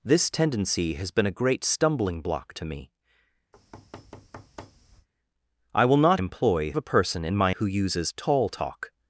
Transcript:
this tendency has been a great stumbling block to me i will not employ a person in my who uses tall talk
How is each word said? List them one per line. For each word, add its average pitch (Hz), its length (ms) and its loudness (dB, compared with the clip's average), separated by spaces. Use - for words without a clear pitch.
this 147 260 4
tendency 98 640 0
has 87 160 -8
been 104 160 2
a 98 40 0
great 123 320 -2
stumbling 110 580 0
block 76 340 -6
to - 100 -8
me 71 240 -8
i 113 100 2
will 127 140 6
not 160 240 4
employ 87 640 0
a 156 60 -2
person 90 420 0
in 87 100 -2
my 98 160 2
who 92 140 -2
uses 95 480 -2
tall 135 380 0
talk - 420 -8